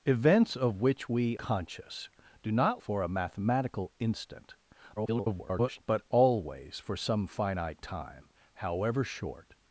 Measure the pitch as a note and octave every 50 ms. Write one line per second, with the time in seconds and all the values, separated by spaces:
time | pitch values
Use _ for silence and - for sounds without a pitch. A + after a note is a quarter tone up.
0 | _ C#3+ C3 A#2 A#2+ D3+ F#3 A3+ A3+ - - B2+ C3 A#2+ G#2 F#2+ A2+ C3+ C#3 -
1 | - - A#2 A#2+ B2 A#2 A#2 - - - A2 F#2+ E2+ - - - - - - -
2 | - - _ - _ - - - - A2 A2 A#2 C#3 G3+ B3 A#3+ - - G#2 G2+
3 | F#2 E2+ F#2 F#2+ F2+ F2+ - - G2 A2+ B2 C3 B2+ B2+ - A2 F#2 - _ _
4 | A#2+ A2+ G#2 - - - - - - - - _ _ _ - - - - - G#2+
5 | G#2+ - A2+ A#2 G2 A2+ G2+ F2 - - F#2 F#2 A#2+ C3 - - _ - A2 G2
6 | - _ - A#2+ B2+ C3 B2 A2 D#2+ D2 C2+ C2+ C#2+ C#2+ - - - - G2+ -
7 | - - A2+ G#2+ G2 F2 - - G#2 G2 F#2+ F2+ E2+ D#2+ D#2 _ - - F#2+ E2
8 | C#2+ - C#2 C2+ - _ _ _ _ _ _ - G#2 F2 E2+ F2 G2+ A#2 A#2 C3+
9 | A#2+ - - - - C#2+ A#1+ B1 - _ - _ _ _